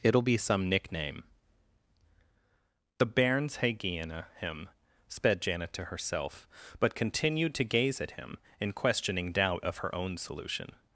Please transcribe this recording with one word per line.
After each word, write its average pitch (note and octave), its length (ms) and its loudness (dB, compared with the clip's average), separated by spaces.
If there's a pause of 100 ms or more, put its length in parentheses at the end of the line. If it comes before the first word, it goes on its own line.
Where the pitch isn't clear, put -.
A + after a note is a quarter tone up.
"It'll A2+ 180 8
be A#2+ 160 4
some F#2+ 320 2
nickname D#2+ 540 -2 (1800)
the B2+ 60 8
bairns C3 480 2
hae A#2+ 180 2
gi'en E2 520 -4 (160)
him," E2 280 -6 (380)
sped G2+ 340 2
Janet E2+ 320 -2
to F2+ 120 -8
herself, - 640 -6 (320)
but A#2 140 4
continued D#3 640 0
to - 80 0
gaze A#2+ 360 2
at D2+ 120 -4
him, - 260 -12 (220)
in G#2 140 -2
questioning F#2 580 0
doubt F#2 320 2
of F2 140 -2
her - 180 -4
own F2+ 220 -2
solution. - 580 -8 (200)